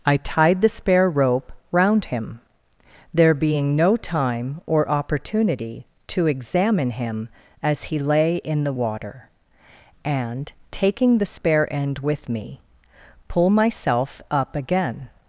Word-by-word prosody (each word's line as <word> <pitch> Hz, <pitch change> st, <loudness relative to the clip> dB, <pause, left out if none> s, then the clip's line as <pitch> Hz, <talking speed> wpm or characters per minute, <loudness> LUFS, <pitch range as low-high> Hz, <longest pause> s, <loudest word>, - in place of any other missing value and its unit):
I 145 Hz, 0 st, +5 dB
tied 160 Hz, +6 st, +3 dB
the 220 Hz, -, +6 dB
spare 185 Hz, -3 st, +3 dB
rope 135 Hz, -5 st, +1 dB, 0.2 s
round 195 Hz, +4 st, +4 dB
him, 115 Hz, -1 st, -7 dB, 0.7 s
there 165 Hz, -1 st, +6 dB
being 145 Hz, -1 st, 0 dB
no 175 Hz, +9 st, +4 dB
time 135 Hz, -, -3 dB
or 155 Hz, -1 st, +1 dB
opportunity 145 Hz, -, -2 dB, 0.2 s
to 175 Hz, -3 st, 0 dB
examine 150 Hz, -, 0 dB
him 115 Hz, -2 st, -6 dB, 0.3 s
as 150 Hz, -1 st, -1 dB
he 155 Hz, -, -3 dB
lay 155 Hz, +4 st, +2 dB
in 155 Hz, -3 st, -2 dB
the 140 Hz, -1 st, -2 dB
water, 110 Hz, -1 st, -6 dB, 0.8 s
and 135 Hz, 0 st, -4 dB, 0.2 s
taking 235 Hz, +5 st, +3 dB
the 205 Hz, -, 0 dB
spare 155 Hz, -4 st, +1 dB
end 140 Hz, -1 st, -3 dB
with 150 Hz, -1 st, -3 dB
me 110 Hz, -3 st, -7 dB, 0.7 s
pull 175 Hz, +1 st, +3 dB
myself 205 Hz, -, +1 dB
up 140 Hz, 0 st, -1 dB
again. 145 Hz, -2 st, -2 dB
150 Hz, 130 wpm, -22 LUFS, 130-175 Hz, 0.8 s, the